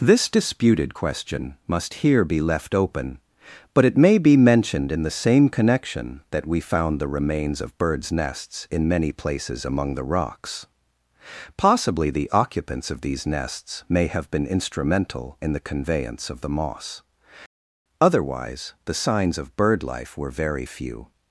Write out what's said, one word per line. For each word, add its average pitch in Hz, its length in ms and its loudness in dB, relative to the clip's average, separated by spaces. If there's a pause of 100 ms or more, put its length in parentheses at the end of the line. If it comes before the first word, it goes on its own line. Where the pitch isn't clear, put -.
This 185 280 4
disputed 107 640 2
question 67 600 -6 (120)
must 85 280 -2
here 135 280 4
be 80 180 2
left 80 320 -2
open, 69 460 -2 (560)
but 131 100 6
it - 120 2
may 185 200 8
be 147 200 6
mentioned 113 560 4
in 78 100 -2
the 78 80 -2
same 135 380 4
connection 76 720 0 (100)
that 73 160 -4
we 82 140 0
found 80 400 0
the 73 80 -2
remains 73 520 -2
of - 160 -10
birds' 80 360 -2
nests - 580 -6
in 80 160 0
many 82 240 2
places 67 540 -6
among 69 300 -4
the 65 100 -8
rocks. 73 640 -6 (920)
Possibly 92 540 2
the 73 200 -4
occupants 85 600 -2
of 65 100 -8
these 69 260 -6
nests - 600 -6
may 87 180 2
have 80 240 -6
been 73 160 0
instrumental 71 960 -2
in 78 100 -2
the 71 80 -2
conveyance 69 720 -6
of 65 120 -10
the 73 80 -6
moss. 73 540 -6 (1000)
Otherwise, 67 720 0 (100)
the - 100 -6
signs 98 420 0
of 69 200 -10
bird 104 260 2
life 64 340 -10
were 71 140 -6
very 76 340 -4
few. 60 440 -12 (240)